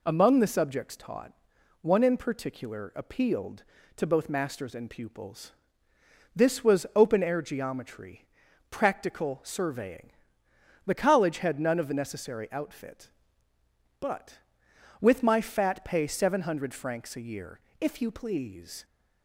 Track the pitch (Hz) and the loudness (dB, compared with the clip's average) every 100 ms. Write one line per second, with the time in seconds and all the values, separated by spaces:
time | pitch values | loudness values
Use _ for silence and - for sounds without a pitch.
0 | - 160 208 269 202 - 151 131 - - | -2 4 6 6 4 0 -2 -4 -8 -16
1 | - - - _ _ _ _ _ 156 196 | -12 -12 -14 _ _ _ _ _ 2 4
2 | 254 247 - - 147 - 120 107 101 - | 4 2 -2 -4 -8 -8 -10 -8 -8 -10
3 | - - 254 127 95 104 _ _ _ - | -10 -2 0 0 -4 -14 _ _ _ -8
4 | 165 160 147 143 139 - 127 117 117 - | 0 0 0 -4 -4 -8 -10 -10 -12 -12
5 | 113 - 101 104 - _ _ _ _ _ | -12 -12 -14 -14 -20 _ _ _ _ _
6 | _ _ _ 175 262 - 226 190 - 208 | _ _ _ 4 4 6 4 4 4 6
7 | 214 208 170 175 139 135 131 131 120 - | 6 6 2 -2 -4 -4 -4 -6 -10 -16
8 | 95 - _ _ _ _ _ - 202 190 | -18 -18 _ _ _ _ _ 0 0 2
9 | 180 - 156 131 - - 175 123 95 82 | -8 -4 -6 -6 -10 -6 -4 -4 -10 -12
10 | - _ _ _ _ _ _ _ - 180 | -20 _ _ _ _ _ _ _ -4 0
11 | 269 294 185 160 180 143 160 170 143 139 | 6 6 6 2 -2 0 0 0 0 -4
12 | 135 143 - 113 110 135 147 - - - | -4 -10 -10 -8 -6 -8 -10 -14 -18 -18
13 | - _ _ _ _ _ _ _ _ _ | -20 _ _ _ _ _ _ _ _ _
14 | 277 - - - _ _ _ _ - - | -6 -6 -10 -20 _ _ _ _ -20 4
15 | 208 262 226 226 - - 190 190 - 175 | 4 6 4 2 0 0 0 -2 -2 -2
16 | 147 - 190 190 170 156 135 - 135 120 | -2 0 0 0 -4 -4 -6 -6 -8 -8
17 | - 131 117 104 85 - _ _ 311 - | -10 -12 -8 -8 -10 -16 _ _ -6 -2
18 | 233 - 233 170 120 90 85 - - _ | -6 -6 -6 -6 -6 -12 -16 -18 -20 _
19 | _ _ | _ _